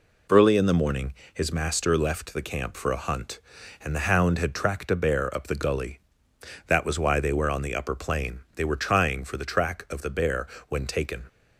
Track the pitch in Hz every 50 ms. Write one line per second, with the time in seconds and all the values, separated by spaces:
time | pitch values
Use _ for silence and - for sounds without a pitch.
0 | _ _ _ _ _ - 95 104 107 107 107 101 98 98 87 82 76 73 71 67
1 | 65 65 64 - - - _ - 82 80 85 80 78 78 - - - 85 82 78
2 | 76 76 80 - - - - 76 - - - 71 65 58 - - - 67 65 65
3 | - - 71 65 60 - - - _ - - - - - - - - 73 78 76
4 | 73 98 98 90 90 87 87 80 87 76 69 - - 101 98 95 - - 85 87
5 | 80 78 73 67 67 65 - 67 - - - 71 76 73 69 65 64 62 64 -
6 | _ _ _ _ _ _ _ _ - - - - _ - 85 80 - 80 78 82
7 | 78 73 73 73 71 71 71 73 76 73 71 71 69 71 57 65 - 71 65 65
8 | - - 82 76 67 62 60 64 - _ _ - 80 78 76 69 - - 101 98
9 | 90 76 65 65 64 - - 67 69 - - 90 85 82 90 - - _ - 71
10 | 67 73 67 85 82 76 65 64 62 - - - - _ 78 71 67 65 - 82
11 | 76 - 73 65 65 - _ _ _ _ _